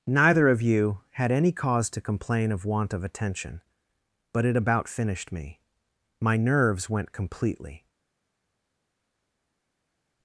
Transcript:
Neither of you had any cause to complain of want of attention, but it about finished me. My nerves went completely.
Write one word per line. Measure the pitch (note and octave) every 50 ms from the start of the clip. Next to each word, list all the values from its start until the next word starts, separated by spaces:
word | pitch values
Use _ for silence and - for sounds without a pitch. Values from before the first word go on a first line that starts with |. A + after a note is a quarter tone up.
| _
Neither | - B2+ C#3+ D3 E3 E3+ D#3+ D3+ C3+
of | B2+ A2+ A#2
you | A#2 A2 G#2+ G#2 G#2 G2+ F#2+ _ _
had | _ - B2+ A#2
any | B2 C#3 E3 F3+
cause | E3+ - - C3+ B2 A#2+ A2 -
to | - G#2+
complain | - - G#2+ G2 - - A#2 A2+ A2 A2
of | G#2+ F#2 F#2
want | G#2 G#2+ G#2+ G#2 G2
of | - F2+ F2+
attention, | F#2+ - - A2 G2+ F#2 - - - - E2+ _ _ _ _ _ _ _ _ _ _ _ _ _ _ -
but | A#2+ A2+
it | B2 A#2
about | B2 G#2+ A#2 A#2 A2+ -
finished | - - - A2+ G#2+ F#2+ - - -
me. | F#2+ E2+ D2 C#2+ - _ _ _ _ _ _ _ _ _ _ _ _ _
My | A2 A2+ A2
nerves | A2 A2+ B2 C#3 C#3+ B2+ A2 G2+ F2+ - -
went | A2 G#2 F#2+ -
completely. | - - G2 E2+ - - - E2 - _ D2+ C#2+ C#2+ - _ _ _ _ _ _ _ _ _ _ _ _ _ _ _ _ _ _ _ _ _ _ _ _ _ _ _ _ _ _ _ _ _ _ _ _ _ _ _ _ _ _ _ _ _ _ _ _